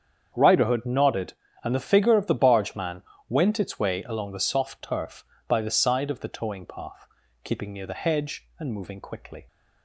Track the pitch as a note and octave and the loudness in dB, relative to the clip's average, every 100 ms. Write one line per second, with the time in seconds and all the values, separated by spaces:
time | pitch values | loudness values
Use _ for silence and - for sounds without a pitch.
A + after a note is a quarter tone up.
0 | _ _ _ A#2+ C#3 G3 A#2 A#2+ A#2+ C3 | _ _ _ 4 6 6 4 0 0 2
1 | C#3+ G2 F#2 _ _ _ B2+ B2+ - G3+ | 2 2 -6 _ _ _ -2 -2 4 4
2 | G#3 A3 - C3 C3 A#2 G2 G#2+ F2+ F2+ | 6 2 2 4 6 6 2 -6 -6 -8
3 | _ - _ B2 G3 G#3+ G3 - G2+ F#2 | _ -20 _ 2 2 0 -4 0 -2 -2
4 | - A2 G2+ G2 - C3+ C3 - - G#2+ | -4 -6 -6 -4 -2 -2 -4 -10 -6 -4
5 | E2+ - _ _ _ A#2 G#2+ - B2+ B2+ | -4 -12 _ _ _ 0 2 0 2 0
6 | C#3 C3 - - A2 G2 F#2 - D#2 - | -2 -6 -8 -6 -6 -6 -10 -12 -12 -14
7 | - _ _ _ - A#2 G#2 G2 F#2+ - | -20 _ _ _ -6 -6 -4 -8 -8 -4
8 | E3+ D3+ D3 - _ _ D3+ G#2 F#2+ G2 | -2 -2 -2 -10 _ _ -6 -6 -8 -12
9 | - A2 - D#2 - _ _ _ | -10 -12 -12 -16 -16 _ _ _